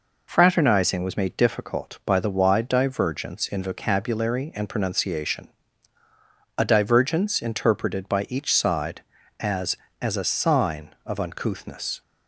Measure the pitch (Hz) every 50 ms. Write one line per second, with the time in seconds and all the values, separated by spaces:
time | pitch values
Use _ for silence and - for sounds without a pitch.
0 | _ _ _ _ _ - - - 175 185 - 180 151 127 107 98 92 - - 90
1 | 90 92 - - 98 92 - - 120 117 - - - - - 76 - _ - -
2 | _ - 98 92 95 104 95 95 92 95 98 110 117 127 131 127 135 135 131 -
3 | 98 85 76 - - - 85 - - - 104 98 90 95 90 - - - 101 98
4 | 104 - 113 110 113 113 120 127 135 156 - 107 104 - - 107 95 92 90 -
5 | - 98 87 78 76 - - - - - _ _ _ _ _ _ _ _ _ _
6 | _ _ _ _ _ _ _ _ _ _ _ - 113 110 117 107 104 110 120 120
7 | 127 - - 165 202 208 - - 127 117 110 - - 123 104 - - 101 95 98
8 | 95 _ 101 98 104 - 120 139 - - - - - 98 85 76 73 82 85 -
9 | _ _ _ _ _ _ _ _ - 104 101 92 92 - - _ _ _ _ _
10 | - 113 95 104 92 - - - - 165 156 135 107 85 78 76 76 - - _
11 | _ - 104 104 95 82 - - - 113 98 - - - 71 - - - - -
12 | _ _ _ _ _